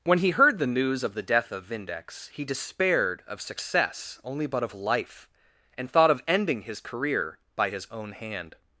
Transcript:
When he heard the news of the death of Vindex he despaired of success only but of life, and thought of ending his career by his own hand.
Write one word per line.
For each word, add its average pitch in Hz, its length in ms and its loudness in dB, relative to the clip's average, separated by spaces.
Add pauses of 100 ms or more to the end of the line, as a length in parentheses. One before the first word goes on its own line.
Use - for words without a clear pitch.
When 180 140 6
he 180 140 2
heard 262 260 6
the 156 80 0
news 127 380 0
of 107 100 -2
the 107 80 -4
death 117 300 2
of 95 140 -8
Vindex 92 640 -10
he - 140 -10
despaired 131 840 0
of 104 120 -10
success - 840 -4
only 143 240 -4
but 127 160 -2
of - 100 -6
life, 104 560 -4 (480)
and 127 140 -8
thought 160 180 6
of 131 180 2
ending 170 360 0
his 104 160 -10
career 120 580 -4 (180)
by 104 140 0
his 95 220 -8
own 107 220 -10
hand. 95 420 -10 (240)